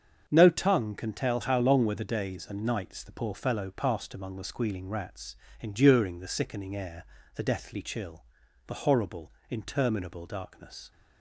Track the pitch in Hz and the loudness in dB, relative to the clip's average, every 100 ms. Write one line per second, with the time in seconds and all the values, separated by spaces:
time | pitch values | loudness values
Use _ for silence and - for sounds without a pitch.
0 | _ _ _ 151 175 170 196 175 107 101 | _ _ _ 8 8 8 2 2 0 -4
1 | 113 - 127 120 123 127 123 135 110 101 | -6 -2 -2 0 0 2 6 6 4 0
2 | 101 113 98 92 - 101 113 113 95 - | -2 -2 -4 -6 -8 -4 -2 -2 -6 -12
3 | - - 113 98 135 110 95 - 135 110 | -14 -6 -6 -2 -2 -2 -4 -2 -2 -2
4 | - 98 95 95 92 - 113 92 92 107 | -6 -10 -8 -8 -10 -4 -2 -2 -4 -6
5 | 90 - - - - - 110 101 139 127 | -6 -12 -16 -16 -20 -12 -8 6 8 8
6 | 98 87 90 - 135 107 95 101 92 85 | 4 -4 -8 -6 -4 -6 -6 -6 -8 -10
7 | - - - - 113 107 - 104 - 120 | -18 -20 -16 -6 -4 -4 -6 -10 -8 -8
8 | 90 80 - _ _ _ - - 151 131 | -8 -12 -20 _ _ _ -14 -4 2 2
9 | 101 87 78 _ _ 113 - - 127 107 | 0 -8 -14 _ _ -8 -4 0 0 0
10 | 90 87 82 101 92 - 76 - - _ | -4 -10 -10 -10 -10 -16 -18 -18 -18 _
11 | _ _ | _ _